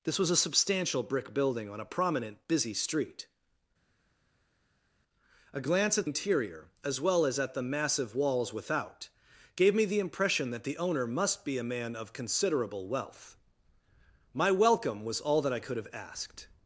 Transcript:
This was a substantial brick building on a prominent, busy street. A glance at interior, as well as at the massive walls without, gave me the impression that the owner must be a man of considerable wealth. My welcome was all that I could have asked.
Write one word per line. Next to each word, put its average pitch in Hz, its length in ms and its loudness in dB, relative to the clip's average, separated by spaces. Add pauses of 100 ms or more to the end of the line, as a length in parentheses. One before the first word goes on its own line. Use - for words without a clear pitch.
This - 160 -2
was 175 120 4
a 180 40 4
substantial 170 680 2
brick 127 280 -4
building 117 380 0
on 101 100 -8
a 107 60 -8
prominent, 135 640 -2
busy 127 260 2
street. - 540 -4 (2250)
A 139 80 -6
glance 196 360 2
at 180 100 0
interior, 135 680 -2 (160)
as 135 160 -2
well 175 240 4
as 131 120 0
at 135 160 -2
the 139 80 -4
massive 135 540 -2
walls 127 380 0
without, 107 560 -6 (480)
gave 190 180 8
me 220 80 4
the 208 160 2
impression 185 520 0
that 117 120 -6
the 143 140 -4
owner 165 280 0
must 170 380 0
be 139 140 -2
a 117 60 -2
man 120 340 -4
of 113 160 -10
considerable 113 720 -2
wealth. - 480 -6 (1000)
My 170 180 2
welcome 190 520 2
was 110 160 -4
all 151 220 2
that 135 120 0
I 117 60 -2
could 117 180 -4
have 104 140 -6
asked. - 560 -12 (180)